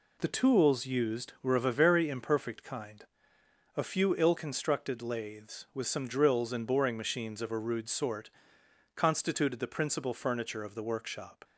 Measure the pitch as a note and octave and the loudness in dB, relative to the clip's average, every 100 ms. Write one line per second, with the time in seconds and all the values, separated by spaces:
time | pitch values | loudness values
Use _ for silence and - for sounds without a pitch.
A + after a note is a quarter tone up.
0 | _ _ C#3+ - C4 A#3 D3+ B2+ B2+ B2+ | _ _ -4 2 6 8 6 4 0 0
1 | A2+ A2+ - - C3 B2+ B2+ A#2+ E3 E3+ | 0 -2 -8 -6 0 2 2 4 6 6
2 | D#3 C3 - D3 - A2 - B2 G#2 G#2+ | 2 -4 0 0 0 -12 -10 -10 -10 -18
3 | - _ _ _ _ _ _ - C3+ F#3 | -20 _ _ _ _ _ _ -6 -4 0
4 | G3 E3+ E3 E3+ D#3 C3 - C#3+ - A#2+ | 2 4 4 2 -4 -4 -2 -2 -2 -6
5 | A#2+ A#2 G#2+ G#2+ A2 - - C3+ A#2+ D3+ | -4 -4 -6 -12 -16 -18 -12 -6 -4 -4
6 | B2+ B2+ D3 A#2+ A2+ A#2+ A2+ C3+ C3 A2+ | -4 4 4 4 0 -4 0 2 2 -2
7 | A2 C3 A2+ G#2+ A2 A2+ A2 A#2 A2+ - | -6 -6 -6 -6 -4 -4 -2 -4 -4 -4
8 | C#3 G#2+ - _ _ _ _ _ _ - | -4 -4 -10 _ _ _ _ _ _ 0
9 | D#3+ D#3 - - C#3+ A#2+ B2+ - D3+ - | 2 2 -2 0 0 0 -6 -2 -2 -2
10 | C3 A#2 C3+ A#2+ A2+ A2 G#2 G#2+ A2 A2+ | -4 -2 -2 -2 -4 -6 -8 -6 -4 -4
11 | - - F#2+ - - | -4 -12 -12 -18 -20